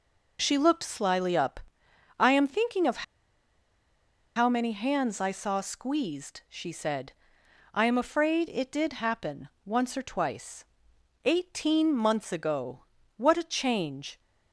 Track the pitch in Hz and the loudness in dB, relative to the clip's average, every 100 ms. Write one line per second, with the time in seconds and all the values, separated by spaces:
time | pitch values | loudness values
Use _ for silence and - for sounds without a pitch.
0 | _ _ _ - - 285 320 330 - - | _ _ _ -4 0 4 4 4 -4 -2
1 | 196 185 180 170 135 - - _ _ _ | 0 2 2 2 2 -2 -18 _ _ _
2 | _ - 240 277 285 - 466 392 320 - | _ 2 4 6 2 0 -2 2 0 0
3 | - _ _ _ _ _ _ _ _ _ | -10 _ _ _ _ _ _ _ _ _
4 | _ _ _ 233 240 240 233 202 247 285 | _ _ _ 0 2 2 0 -2 -2 0
5 | 254 196 190 190 214 196 190 - 247 302 | -2 -2 -4 -2 -4 -4 -4 -8 -4 -2
6 | 208 139 139 - _ - 180 160 156 139 | -2 -6 -12 -18 _ -12 -10 -6 -4 -4
7 | 131 _ _ _ _ _ - - 226 247 | -8 _ _ _ _ _ -8 0 2 2
8 | 240 302 311 330 339 - 254 294 311 262 | 0 0 2 2 0 -4 -4 -2 -2 -2
9 | 226 226 160 143 - _ - 233 254 269 | -4 -4 -6 -8 -16 _ -2 -2 0 -4
10 | 254 - 151 107 - - - _ _ _ | -6 -2 -2 -4 -14 -18 -20 _ _ _
11 | _ _ 247 339 359 - 302 311 320 269 | _ _ 2 2 -2 -4 0 2 4 4
12 | 220 220 - 170 156 143 127 127 _ _ | 2 2 -2 -4 -2 -2 -4 -10 _ _
13 | _ - 262 330 330 - 262 226 160 135 | _ 0 2 4 0 -4 0 0 -2 -6
14 | 143 - _ _ _ | -14 -18 _ _ _